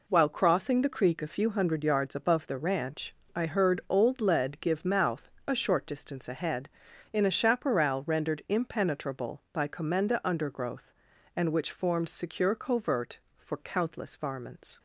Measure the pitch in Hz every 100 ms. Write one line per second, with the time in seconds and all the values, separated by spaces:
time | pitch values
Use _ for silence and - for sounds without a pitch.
0 | _ 180 156 - 180 180 - 254 269 -
1 | 185 165 151 - 220 202 180 160 151 139
2 | 139 143 - 165 - 131 165 185 131 -
3 | - - - 175 160 196 190 180 - 190
4 | 233 254 208 156 131 147 170 160 180 196
5 | 147 117 - - - 262 - 156 - 143
6 | - 135 - 127 175 127 139 _ - -
7 | - 214 202 - 226 240 294 202 147 135
8 | 143 160 156 156 - 208 247 233 185 143
9 | 143 131 120 143 _ 165 147 - 156 185
10 | 208 240 - 165 147 - 123 120 _ _
11 | _ _ _ - 170 160 - - 180 170
12 | 165 - 165 - 185 220 - 240 190 127
13 | 120 - _ _ - 147 - 185 165 -
14 | 123 - 143 131 123 156 - -